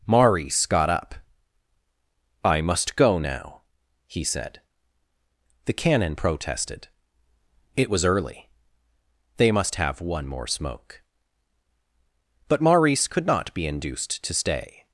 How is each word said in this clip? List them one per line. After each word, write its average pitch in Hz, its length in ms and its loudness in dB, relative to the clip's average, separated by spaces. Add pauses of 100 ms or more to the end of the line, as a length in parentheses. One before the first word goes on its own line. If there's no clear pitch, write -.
Maurice 107 600 4
got 82 240 2
up. - 260 -2 (1300)
"I 78 180 2
must - 340 -2
go 110 240 4
now," - 420 -8 (460)
he 82 160 -8
said. - 380 -8 (1040)
The - 80 -2
Canon 110 420 0
protested. - 760 -6 (880)
It 127 140 0
was 92 160 0
early. 90 440 0 (880)
They 117 140 4
must 101 240 0
have 73 260 -4
one 85 240 -4
more 65 220 -8
smoke. - 540 -8 (1500)
But 147 140 0
Maurice 160 460 4
could 160 180 -4
not - 280 -2
be 78 140 -4
induced 73 560 -6
to 82 100 -8
stay. - 600 -6